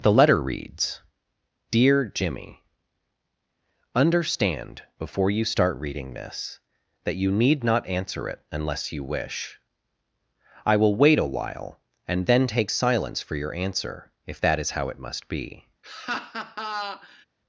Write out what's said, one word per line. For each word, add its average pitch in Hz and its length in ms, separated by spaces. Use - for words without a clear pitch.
The 107 80
letter 120 300
reads: - 600
"Dear 131 360
Jimmy: 67 580
"Understand, 95 880
before 95 320
you 110 160
start 90 340
reading 67 360
this, - 440
that 87 140
you 95 140
need 123 320
not 113 220
answer 92 420
it - 140
unless 76 400
you 73 120
wish. - 580
I 107 100
will 107 200
wait 139 240
a 73 120
while, 55 480
and 92 180
then 123 220
take 113 240
silence 98 520
for - 140
your 73 180
answer - 600
if - 140
that 80 180
is 73 140
how 67 180
it 67 100
must 62 280
be. 64 420